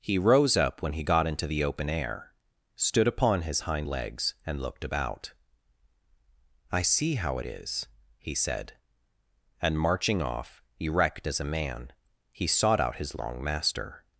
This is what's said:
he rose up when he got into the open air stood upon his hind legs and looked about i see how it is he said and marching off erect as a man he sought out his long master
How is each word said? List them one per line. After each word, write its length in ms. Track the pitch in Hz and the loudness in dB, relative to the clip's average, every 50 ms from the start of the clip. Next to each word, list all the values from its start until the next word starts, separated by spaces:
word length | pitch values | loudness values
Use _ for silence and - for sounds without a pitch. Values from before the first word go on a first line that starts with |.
| - | -2
he 140 | - 98 | 0 0
rose 400 | 92 90 110 127 139 147 131 - | 4 6 6 6 6 6 4 4
up 240 | 92 76 64 - - | 4 2 2 0 -2
when 120 | - 78 73 | -4 -4 -2
he 100 | 80 73 | -2 2
got 240 | 71 85 82 80 | 4 4 4 4
into 180 | 82 76 - - | 2 -2 -2 -4
the 180 | 76 76 73 73 | -2 0 0 0
open 240 | 71 67 - 73 | 0 0 -2 -4
air 460 | 73 78 82 67 57 53 50 - - _ _ _ _ _ _ _ _ _ | -2 -2 -2 -2 -4 -6 -8 -12 -18 _ _ _ _ _ _ _ _ _
stood 320 | - - - - 117 110 | -2 -2 2 4 4 4
upon 360 | 117 - - 127 117 101 90 80 | 4 4 4 4 4 4 2 0
his 180 | 78 73 - | -2 -4 -4
hind 260 | - - 78 76 76 | -2 -2 -2 -2 -2
legs 520 | 71 71 65 58 53 58 - - - - _ _ | -2 -4 -4 -4 -6 -8 -6 -8 -8 -8 _ _
and 160 | 78 73 69 | -6 -4 -4
looked 220 | 65 64 - - - | -4 -6 -6 -8 -8
about 500 | 67 71 73 67 58 50 - - - - _ _ _ _ _ _ _ _ _ _ _ _ _ _ _ _ _ _ _ _ _ _ _ _ _ _ _ | -4 -2 -2 -2 -4 -6 -8 -14 -20 -20 _ _ _ _ _ _ _ _ _ _ _ _ _ _ _ _ _ _ _ _ _ _ _ _ _ _ _
i 120 | - 90 90 | -2 0 2
see 320 | - - - - 165 156 | 2 0 2 0 0 0
how 240 | 117 85 71 65 | 0 -2 -2 -2
it 80 | 64 58 | -2 -4
is 420 | - 50 50 50 - - - - - - - _ _ - | -6 -8 -10 -10 -8 -8 -8 -8 -10 -18 -20 _ _ -20
he 160 | _ - 80 69 | _ -8 -6 -4
said 400 | - - 76 64 52 50 - - _ _ _ _ _ _ _ _ _ _ _ _ _ _ _ _ _ | -2 -2 -2 -4 -4 -6 -12 -16 _ _ _ _ _ _ _ _ _ _ _ _ _ _ _ _ _
and 180 | - 82 78 78 | 0 0 2 2
marching 420 | 80 82 90 92 - 117 107 92 | 2 2 2 2 0 0 0 0
off 400 | 73 62 60 58 67 - - - _ _ _ _ | 0 -2 -2 -6 -8 -10 -16 -20 _ _ _ _
erect 460 | - 78 78 90 85 78 - - - | -4 0 2 4 2 2 0 -4 -6
as 140 | 78 69 - | -6 -4 -4
a 120 | 73 71 | -4 -2
man 420 | 76 80 76 67 60 58 62 60 - _ _ _ _ _ _ _ _ | -2 -2 -2 -4 -6 -8 -12 -14 -18 _ _ _ _ _ _ _ _
he 120 | - 90 | -4 -2
sought 360 | 85 - - - 107 110 87 | 0 2 2 4 4 4 4
out 160 | 67 58 - | 2 0 -2
his 160 | - 76 69 - | -6 -8 -8 -6
long 280 | - 57 57 62 62 | -6 -6 -6 -6 -4
master 640 | 67 76 76 76 76 - - - 52 - - - _ _ _ | -4 -2 -2 0 -2 -2 -2 -4 -8 -8 -12 -18 _ _ _